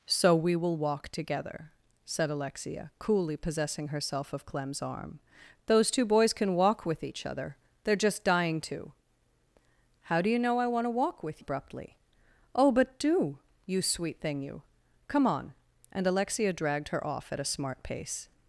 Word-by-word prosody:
"So 180 -3 +6
we 175 +2 +3
will 170 0 0
walk 150 -1 -3
together," 155 0 -6 0.3
said 160 -2 -1
Alexia, 145 +2 -7
coolly 180 -8 +1
possessing 150 -2 -3
herself 145 -2 -4
of 140 - -7
Clem's 140 -1 -6
arm. - - -8 0.5
"Those 220 0 +6
two 255 - +3
boys 225 +1 +6
can 205 -5 0
walk 195 +4 +4
with 160 -2 -3
each - - -7
other; 135 +1 -7 0.3
they're 215 -1 +4
just 210 +1 +1
dying 175 -4 +3
to." - - -9 1.1
"How 165 0 +2
do 210 - +1
you 240 +1 +3
know 240 0 +2
I 245 - +2
want 235 -1 +1
to 240 - 0
walk 265 - -1
with 155 -1 -8
abruptly. - - -9 0.6
"Oh, 270 +2 +7
but 260 +1 +3
do, 295 - +2 0.3
you 190 0 -1
sweet 170 -2 0
thing 145 -3 -3
you! 140 - -11 0.5
Come 280 -2 +4
on!" - - -1 0.4
and 190 -1 -3
Alexia 195 +2 +2
dragged 150 -3 -2
her - - -2
off 150 -2 -6
at - - -4
a 140 - -4
smart 135 -3 -3
pace. - - -7
175 Hz, 170 wpm, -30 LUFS, 150-220 Hz, 1.1 s, Oh